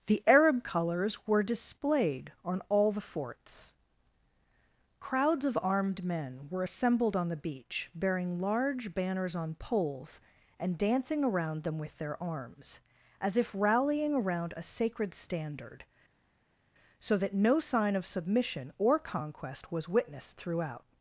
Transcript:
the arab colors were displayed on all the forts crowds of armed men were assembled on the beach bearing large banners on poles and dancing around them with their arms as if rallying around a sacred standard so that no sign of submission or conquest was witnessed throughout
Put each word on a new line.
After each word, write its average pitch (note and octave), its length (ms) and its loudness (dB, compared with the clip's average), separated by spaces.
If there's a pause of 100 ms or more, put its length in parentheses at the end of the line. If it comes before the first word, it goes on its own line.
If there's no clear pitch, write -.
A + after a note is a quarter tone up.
the G#3 180 2
arab C#4 380 8
colors F3 640 -2
were G#3 160 4
displayed G#3+ 880 0 (140)
on F3+ 240 -2
all G#3 240 6
the G3+ 80 -4
forts - 720 -10 (1200)
crowds C#4 460 2
of B3+ 180 2
armed F#3+ 440 0
men C#3+ 440 -4
were F#3 140 -2
assembled A#3 540 2
on F3 140 0
the D#3+ 140 -6
beach - 520 -6
bearing F3+ 440 -2
large A#3 540 -2
banners F#3 400 -2
on D#3+ 220 -4
poles D3 640 -2 (400)
and F3+ 180 -2
dancing C4 460 0
around D#3+ 400 0
them D#3+ 160 -2
with - 180 -10
their D3+ 240 -6
arms C#3+ 580 -8 (400)
as G3 160 -2
if A#3 200 0
rallying C#4+ 580 2
around F3 420 0
a E3+ 60 -8
sacred A3+ 540 -2
standard D3+ 680 -8 (1160)
so - 180 2
that F#3+ 160 -2
no A3 280 6
sign G#3 340 2
of F#3 100 0
submission E3+ 720 -2
or B3+ 220 4
conquest D3+ 720 -8
was E3 160 -4
witnessed E3+ 500 -2
throughout E3 480 -4 (160)